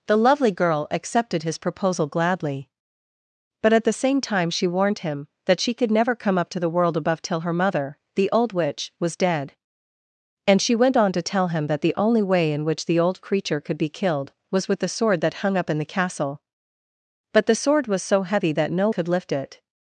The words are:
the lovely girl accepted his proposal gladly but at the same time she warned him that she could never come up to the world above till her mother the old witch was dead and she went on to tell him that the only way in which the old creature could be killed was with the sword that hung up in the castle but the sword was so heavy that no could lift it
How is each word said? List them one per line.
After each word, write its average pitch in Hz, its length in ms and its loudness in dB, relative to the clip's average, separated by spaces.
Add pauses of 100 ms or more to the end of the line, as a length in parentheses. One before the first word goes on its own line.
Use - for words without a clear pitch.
the 214 80 4
lovely 247 360 4
girl 170 380 0
accepted 175 540 -2
his 160 140 -4
proposal 175 500 -2
gladly 165 640 -2 (920)
but 220 120 4
at 226 100 4
the 220 100 2
same 269 260 0
time 190 300 -2
she 180 180 -2
warned 190 320 0
him 147 280 -6 (180)
that 180 140 2
she 240 140 -2
could 233 180 -2
never 233 240 2
come 196 220 0
up 175 140 -2
to 185 80 -6
the 170 100 0
world 170 260 2
above 160 260 -2
till 165 200 -4
her 170 120 -4
mother 170 460 -2 (160)
the 190 160 2
old 226 220 0
witch 165 460 -4
was 170 180 -4
dead 165 360 -2 (920)
and 196 140 6
she 240 140 2
went 254 220 4
on 208 140 4
to 175 100 -2
tell 185 280 -2
him 160 180 -2
that 147 140 -2
the 165 140 2
only 214 280 2
way 175 300 2
in 151 120 -2
which 156 200 -2
the 165 140 2
old 175 220 0
creature 196 380 -2
could 156 180 -4
be 156 120 0
killed 151 420 -2 (200)
was 190 160 0
with 196 120 0
the 185 80 -2
sword 190 340 0
that 160 140 0
hung 196 220 -2
up 175 120 -2
in 151 100 0
the 147 60 -2
castle 156 560 -4 (920)
but 214 120 4
the 233 100 4
sword 294 320 0
was 196 140 -2
so 196 220 0
heavy 185 300 0
that 151 180 0
no 190 180 0
could 175 200 -2
lift 175 220 -2
it 139 300 -6 (200)